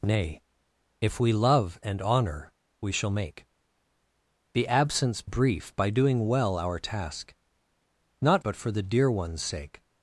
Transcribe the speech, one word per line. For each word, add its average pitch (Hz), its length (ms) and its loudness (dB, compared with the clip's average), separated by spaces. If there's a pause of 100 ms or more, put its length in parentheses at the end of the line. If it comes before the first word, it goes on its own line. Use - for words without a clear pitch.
Nay, 98 380 0 (580)
if - 200 -2
we 117 120 4
love 110 520 2
and 98 180 -4
honor, 98 500 0 (300)
we 101 100 -2
shall 101 200 -2
make 98 340 -6 (1080)
The 123 140 0
absence 127 540 2
brief 113 540 -2
by 101 160 0
doing 123 360 2
well 113 300 0
our 87 220 -2
task, - 560 -8 (880)
Not 160 220 4
but 107 160 -2
for - 160 -6
the 104 120 -2
dear 120 280 2
One's 85 320 -4
sake. 73 380 -10 (220)